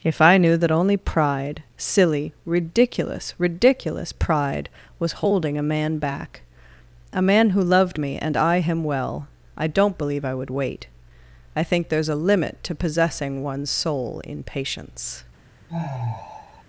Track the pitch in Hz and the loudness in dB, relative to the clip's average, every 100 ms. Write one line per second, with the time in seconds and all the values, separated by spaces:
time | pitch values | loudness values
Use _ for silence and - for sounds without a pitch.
0 | 165 - 170 190 165 165 165 160 190 202 | -2 4 6 6 6 4 4 2 2 0
1 | - - 147 139 139 151 - - - - | 0 0 0 0 -6 -10 -16 -12 -2 4
2 | 175 151 151 - - 175 165 226 247 - | 4 2 -4 -10 -2 -2 0 2 2 2
3 | - - - - 175 170 262 262 156 - | -4 -6 -10 -2 -2 4 4 4 -4 -6
4 | 165 - - 156 143 147 143 - - - | -8 -4 0 2 0 -4 -8 -16 -20 -6
5 | 170 - 214 202 156 147 147 156 156 156 | -6 0 0 2 0 -2 0 0 -2 -2
6 | 147 139 143 - - - - - - - | -4 -6 -12 -16 -20 -20 -20 -20 -20 -20
7 | - 190 185 208 226 190 175 185 185 165 | -6 0 4 4 4 4 4 4 4 0
8 | 143 139 160 135 160 175 165 165 156 139 | -4 -2 -2 2 2 2 2 0 0 -2
9 | 123 135 147 - - - 160 175 202 185 | -2 -6 -10 -18 -20 -6 -2 2 2 0
10 | 147 143 135 131 135 131 131 - - - | -4 -2 -4 -6 -4 -4 -4 -6 -16 -20
11 | - - - - - - 165 175 165 156 | -20 -20 -20 -20 -8 -4 0 -2 0 -2
12 | 160 147 175 202 - - - 160 170 151 | -2 -2 2 2 0 -6 -10 -4 -2 2
13 | 165 - 139 135 139 135 143 - 170 143 | 0 0 -6 -4 -6 -6 -6 -4 -2 -2
14 | 120 - - 98 - 139 135 - - - | -4 -8 -10 -12 -8 -8 -6 -8 -12 -12
15 | - - - - - _ - 170 156 127 | -12 -12 -18 -20 -20 _ -10 -8 -6 -6
16 | 117 - - - - - | -6 -6 -12 -18 -20 -20